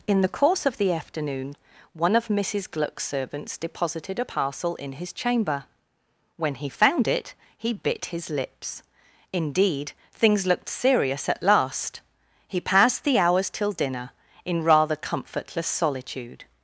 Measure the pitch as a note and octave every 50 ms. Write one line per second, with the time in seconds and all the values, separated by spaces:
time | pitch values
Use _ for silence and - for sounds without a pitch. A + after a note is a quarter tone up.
0 | _ - G3+ F#3+ F#3+ F#3 - - C#4 D#4 F#4+ - - C4+ A3+ - G3+ F#3 F3 D#3+
1 | - - - D#3+ D3+ D3 C3+ C3+ C3 C#3 C#3+ _ _ _ _ - - _ _ D#3+
2 | E3 F3+ G#3 A3+ A3+ - G#3 G3+ G3 - - G3+ F#3 - - D#3 D3+ - _ -
3 | - - - C3+ C3+ C3 - C#3+ - - - - - E3 _ - F3 D#3+ - E3
4 | - - F#3+ A3 B3 - - D#3 C#3 C#3 C#3 - - F3 E3+ - C#3+ C#3 C3+ C#3
5 | F3 F3+ - - - A#3+ B3 A#3+ G#3 D#3 D3 C#3 - _ _ _ _ _ _ _
6 | _ _ _ _ _ _ _ - D#3+ D3 C3+ A#2+ D3 C#3 - - G#3+ A#3 E4+ E4+
7 | A3+ C#3 D3 - - - - _ _ _ _ _ - A#3 A#3 E3+ _ D3 - -
8 | - - - E3+ - - D#3 C#3 B2+ - _ _ - - - - _ _ _ _
9 | _ _ _ _ _ _ - F3+ E3 D3+ C3 F3+ G3 G3 D3+ C#3 D3 D3 - _
10 | _ _ _ - A#3 G#3+ G#3 G3+ F#3 F#3 F3 - - - - - - C4 C4+ G3+
11 | C#3+ C3 C3+ C#3+ - - - - - F#3 G#3 E3+ C3 C3+ - - - - - -
12 | _ _ _ _ _ _ _ _ _ _ - F3+ - - F#3+ F#3+ G#3+ B3 - -
13 | - D4 C4+ G#3 F3 F3 F3+ F#3 F#3+ - - - G#3 G#3 F#3+ - D3+ C3 C3 B2
14 | B2 B2 _ _ _ _ _ - _ - E3+ E3+ D#3 E3 D#3 D#3 D#3 D3+ D#3 -
15 | - - - C#3 - - - C#3+ - - - E3+ E3 - - - E3+ D3+ C3+ C3
16 | B2 - - C3+ A#2+ A#2+ C3 - - _ _ _